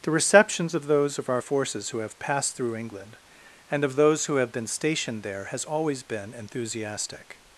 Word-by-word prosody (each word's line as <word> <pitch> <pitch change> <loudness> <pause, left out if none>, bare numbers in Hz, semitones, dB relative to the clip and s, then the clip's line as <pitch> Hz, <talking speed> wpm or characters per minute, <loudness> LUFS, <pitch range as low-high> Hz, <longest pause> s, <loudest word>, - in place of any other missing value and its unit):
The 160 - -1
receptions 175 +2 +6
of 155 -4 -3
those 145 -1 +2
of - - -6
our 125 -1 +1
forces 125 -7 -2
who 115 - -5
have 110 -1 -8
passed 140 -1 -1
through 120 -3 -4
England 110 -2 -12 0.5
and 145 0 -1
of 140 -1 0
those 150 +1 +5
who 145 -3 0
have 125 -2 +1
been 120 -3 -6
stationed 130 -4 -2
there 100 -2 -7
has 100 - -5
always 150 -4 -2
been 110 -2 -8
enthusiastic. 110 -2 -7
130 Hz, 190 wpm, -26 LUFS, 110-150 Hz, 0.5 s, receptions